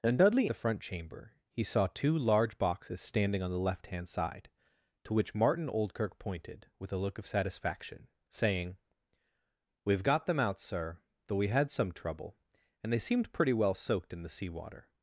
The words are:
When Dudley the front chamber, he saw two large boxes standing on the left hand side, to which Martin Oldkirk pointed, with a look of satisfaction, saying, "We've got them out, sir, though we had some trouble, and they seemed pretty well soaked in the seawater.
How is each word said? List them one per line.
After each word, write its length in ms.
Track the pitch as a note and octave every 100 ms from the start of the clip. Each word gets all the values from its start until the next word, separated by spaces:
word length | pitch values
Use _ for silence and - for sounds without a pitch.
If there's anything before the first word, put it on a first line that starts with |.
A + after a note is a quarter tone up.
When 160 | A#2 B2+
Dudley 320 | F#3+ A#3+ G3
the 80 |
front 260 | A#2 A2+ G#2
chamber, 540 | - F2+ E2 - A2+ _ _
he 120 | -
saw 240 | A2 A2 F#2+
two 300 | - C#3+ D#3+
large 420 | A#2 G#2+ A2+ -
boxes 420 | F#2 F2+ - -
standing 420 | - A2 G2+ G2+
on 80 | F#2
the 140 | F2+
left 220 | F#2+ F#2+ -
hand 220 | F2 F2
side, 400 | - E2 - - _ _ _ _ _
to 80 | -
which 220 | A2 G#2
Martin 340 | G#2+ A#2 E3 D3+
Oldkirk 500 | A2 G#2+ - G#2+ -
pointed, 480 | G#2 F2+ - - - _
with 120 | F#2+
a 60 | F#2
look 200 | G2 -
of 100 | -
satisfaction, 840 | G#2 F#2+ - F2+ E2 - - - _ _
saying, 480 | - A2 F#2 F2 F#2+ _ _ _ _ _ _ _ _ _ _
"We've 180 | - G2
got 220 | G2 D3+
them 140 | - D#3
out, 200 | A2+ F#2+
sir, 400 | - F#2+ E2 F2 _ _ -
though 100 | G2+
we 120 | G2+
had 220 | B2 D3
some 220 | - G2
trouble, 420 | - E2 D2+ - _ _ _ _ _
and 80 | A2
they 80 | A#2
seemed 320 | - B3 A3+
pretty 220 | - D3
well 220 | A2+ G2+
soaked 380 | F#2+ - G2+ -
in 100 | F2
the 60 | E2
seawater. 600 | - F#2 E2 D#2+ - _ _